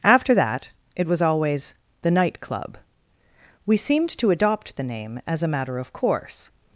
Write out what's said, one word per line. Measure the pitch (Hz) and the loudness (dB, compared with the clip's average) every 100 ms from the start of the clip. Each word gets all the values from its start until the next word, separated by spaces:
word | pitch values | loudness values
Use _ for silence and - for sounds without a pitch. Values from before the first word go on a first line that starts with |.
After | - 247 - | 6 4 4
that | 226 117 123 - _ _ | 2 2 -2 -8 _ _
it | - 165 | -6 -2
was | 170 | 2
always | 165 156 151 147 - - _ _ | 2 2 0 0 -4 -6 _ _
"The | 170 | 0
Night | 175 180 - | 2 0 -4
Club." | - 107 - - _ _ _ _ _ _ - _ | -10 -8 -8 -16 _ _ _ _ _ _ -20 _
We | - 214 | 0 2
seemed | - 294 330 - | 2 2 0 0
to | 220 | 0
adopt | 165 208 214 - | 2 2 0 -6
the | - | -8
name | 131 113 107 120 - | -6 -6 -8 -10 -6
as | 160 | -2
a | 160 | -2
matter | 147 131 127 | -2 -4 -6
of | 127 | -8
course. | - 233 120 - - - _ _ | -4 -2 -2 -4 -10 -10 _ _